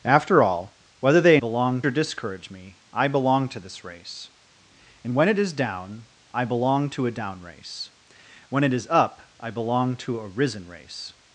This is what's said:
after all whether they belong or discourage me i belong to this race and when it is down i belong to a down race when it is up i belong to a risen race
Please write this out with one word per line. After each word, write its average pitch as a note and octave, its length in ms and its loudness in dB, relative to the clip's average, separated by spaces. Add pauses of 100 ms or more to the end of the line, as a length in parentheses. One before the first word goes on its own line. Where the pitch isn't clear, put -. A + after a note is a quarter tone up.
after D3 360 6
all F#2 340 0 (240)
whether D3 220 4
they E3 160 8
belong B2 500 0
or C#3+ 40 4
discourage A#2 600 -6
me F#2+ 260 -18 (160)
i B2+ 160 0
belong C3+ 420 2
to A2 100 -12
this F#2 240 -16
race F2 460 -16 (720)
and A#2+ 120 -4
when D3 140 4
it G#3 100 2
is G3 160 -2
down G#2+ 500 -6 (300)
i A#2+ 100 -2
belong C3 460 0
to C3+ 160 -4
a A#2+ 40 0
down G2+ 300 -10
race - 480 -16 (640)
when C#3 140 2
it C3 100 2
is A2+ 160 -4
up D#3 320 2 (180)
i A#2 100 -10
belong A#2+ 540 -2
to A#2 160 -4
a G#2+ 80 -12
risen G#2+ 380 -4
race - 480 -18 (200)